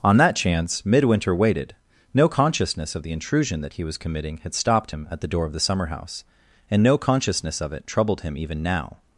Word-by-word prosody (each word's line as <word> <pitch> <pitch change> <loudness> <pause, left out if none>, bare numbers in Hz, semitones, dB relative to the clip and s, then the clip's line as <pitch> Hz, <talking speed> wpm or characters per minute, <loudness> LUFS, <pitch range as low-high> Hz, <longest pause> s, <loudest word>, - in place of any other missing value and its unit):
On 100 +2 +7
that - - +7
chance 85 -4 0
Midwinter 110 -4 +3
waited. 105 +2 +1 0.4
No 145 +5 +6
consciousness 135 - 0
of - - -7
the 80 - -9
intrusion 85 - -1
that 75 +1 -10
he 90 - -7
was 80 -1 -7
committing 80 -1 -7
had 80 - -9
stopped 115 -2 +2
him 75 0 -10
at - - -9
the - - -5
door 85 -1 -2
of 75 - -7
the 80 - -7
summer 95 +2 +1
house, 80 - -10 0.5
and 105 +1 +4
no 135 +5 +7
consciousness 105 - 0
of - - -6
it - - -11
troubled 110 -3 0
him 80 -6 -7
even 80 0 -7
now. 90 -3 -3
90 Hz, 215 wpm, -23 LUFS, 80-110 Hz, 0.5 s, On